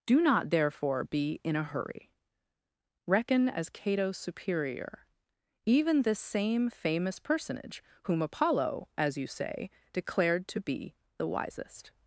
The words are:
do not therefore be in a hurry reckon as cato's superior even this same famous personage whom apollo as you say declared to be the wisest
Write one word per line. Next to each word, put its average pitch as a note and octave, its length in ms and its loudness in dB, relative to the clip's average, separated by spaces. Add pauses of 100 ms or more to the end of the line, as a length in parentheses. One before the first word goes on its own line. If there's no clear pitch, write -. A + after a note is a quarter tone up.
do C4+ 160 6
not C4 280 4
therefore D3 540 2
be D3 420 -2
in D#3 120 0
a D#3 80 0
hurry - 500 -8 (920)
reckon B3+ 440 4
as E3 200 -4
cato's G3 480 -2
superior - 880 -4 (600)
even D4+ 360 4
this G#3+ 180 0
same A3+ 500 0
famous F3+ 520 -2
personage - 640 -6 (200)
whom E3 180 0
apollo E3+ 680 0 (100)
as D3 200 0
you C3+ 100 -4
say - 420 -6 (220)
declared F3 560 0
to G#3 140 -6
be - 320 -6 (240)
the D#3+ 100 -2
wisest - 640 -8 (160)